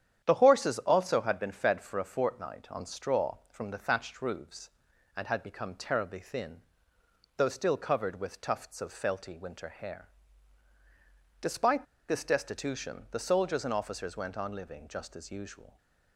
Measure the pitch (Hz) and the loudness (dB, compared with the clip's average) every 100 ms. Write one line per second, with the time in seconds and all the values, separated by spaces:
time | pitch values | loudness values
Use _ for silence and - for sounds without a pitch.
0 | _ _ - 165 262 269 160 113 - 175 | _ _ 4 10 10 10 4 0 4 4
1 | 185 131 110 98 101 - 117 95 - 101 | 6 2 2 0 -2 2 2 2 -2 -4
2 | 92 - 123 - 82 50 - 101 90 - | -4 0 -2 -2 -10 -10 -10 -8 -8 -8
3 | - 123 82 - _ - 107 101 - 117 | 0 2 2 -4 _ -10 -8 -4 0 0
4 | - - 131 98 76 - - _ _ _ | -2 -6 -4 -4 -8 -16 -18 _ _ _
5 | _ - 98 113 101 - 101 92 - 127 | _ -10 -4 -4 -4 -10 -10 -10 -2 -2
6 | 92 90 - 127 85 85 _ _ _ _ | -2 -8 -8 -8 -8 -12 _ _ _ _
7 | _ _ _ - 135 - 185 135 - 135 | _ _ _ 0 0 2 0 0 0 0
8 | 104 90 95 - - 110 - - 87 - | 0 -4 -8 -8 -4 -4 -4 -10 -10 -2
9 | 107 95 - 82 90 85 82 - 101 - | -2 -2 -6 -12 -12 -10 -12 -10 -12 -12
10 | - - _ - - - _ _ - - | -16 -20 _ -20 -20 -20 _ _ -20 -20
11 | - - _ _ 165 - 233 285 - _ | -20 -20 _ _ -6 2 4 4 -2 _
12 | - 147 - 143 - 104 139 127 - - | -4 -4 2 0 0 -4 -4 -4 -8 -10
13 | - 113 - 185 180 151 131 107 104 101 | -8 -8 2 2 4 -2 0 -2 -2 -6
14 | 90 104 92 101 101 101 90 80 76 95 | -6 -6 -6 -4 -6 -6 -10 -14 -10 -10
15 | - 85 - 98 101 - - _ _ _ | -10 -14 -10 -10 -10 -14 -20 _ _ _
16 | _ | _